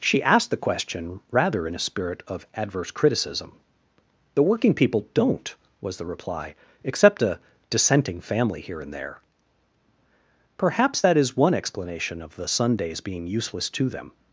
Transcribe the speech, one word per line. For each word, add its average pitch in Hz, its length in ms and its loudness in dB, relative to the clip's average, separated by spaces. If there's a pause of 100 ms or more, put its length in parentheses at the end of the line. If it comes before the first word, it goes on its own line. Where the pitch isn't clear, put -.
She - 220 2
asked 202 260 4
the - 80 0
question 87 600 -4 (120)
rather 120 360 2
in 85 80 -6
a 85 40 -8
spirit 87 460 -6
of 90 280 -8
adverse 98 360 -6
criticism. - 720 -2 (760)
'The 143 80 4
working 208 320 4
people 120 400 2
don't,' - 420 0 (260)
was 92 160 -6
the 85 80 -8
reply, 82 500 -8 (280)
'except 202 380 4
a 92 180 -2 (300)
Dissenting 110 520 2
family 104 400 -2
here 82 180 -10
and 71 140 -12
there.' 69 260 -10 (1400)
'Perhaps 247 460 2
that 175 180 4
is 135 180 4
one 151 200 4
explanation 87 680 -6
of 78 160 -14
the 87 120 -8
Sundays 101 540 0
being 87 260 -8
useless 98 440 -4
to 135 180 -2
them. 69 240 -10 (200)